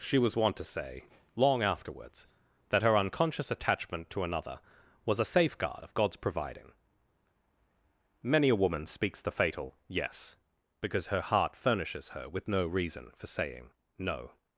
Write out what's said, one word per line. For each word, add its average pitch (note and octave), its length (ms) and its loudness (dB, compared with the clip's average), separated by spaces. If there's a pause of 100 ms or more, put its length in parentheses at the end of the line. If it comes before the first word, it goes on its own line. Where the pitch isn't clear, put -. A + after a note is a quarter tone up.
She - 160 0
was A#2+ 180 4
wont A2 220 2
to F2+ 60 -10
say, C2+ 400 -8 (320)
long B2+ 260 4
afterwards, E2+ 640 -4 (440)
that G2 120 4
her A2+ 160 6
unconscious G#2 540 0
attachment F2+ 580 -2
to G2 140 -2
another D#2+ 360 -4 (460)
was G#2+ 140 2
a A2 60 2
safeguard - 600 0
of - 100 -18
God's G#2+ 220 2
providing. D2+ 560 -4 (1500)
Many C#3+ 260 4
a A#2+ 60 6
woman E2 320 2
speaks - 340 -4
the - 120 -4
fatal D#2 420 -2 (140)
Yes, - 480 -6 (440)
because G2 260 -2
her F#2+ 140 0
heart F2+ 360 2
furnishes G2 540 -2
her C2+ 180 -10
with F2+ 180 -6
no F#2+ 180 2
reason E2 520 -4
for - 100 -12
saying B1+ 440 -6 (280)
No. D2+ 320 -6 (260)